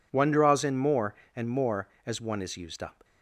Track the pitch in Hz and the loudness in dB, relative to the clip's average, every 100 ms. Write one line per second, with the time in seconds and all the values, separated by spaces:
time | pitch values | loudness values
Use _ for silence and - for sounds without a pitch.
0 | _ 131 143 147 147 139 143 131 139 139 | _ 0 2 6 4 4 2 0 2 2
1 | 104 - _ - 117 127 127 101 - _ | 0 -6 _ -8 -4 -2 0 -2 -6 _
2 | - 113 110 104 92 - 85 - 87 _ | -8 -6 -4 -6 -6 -10 -12 -12 -12 _
3 | _ _ | _ _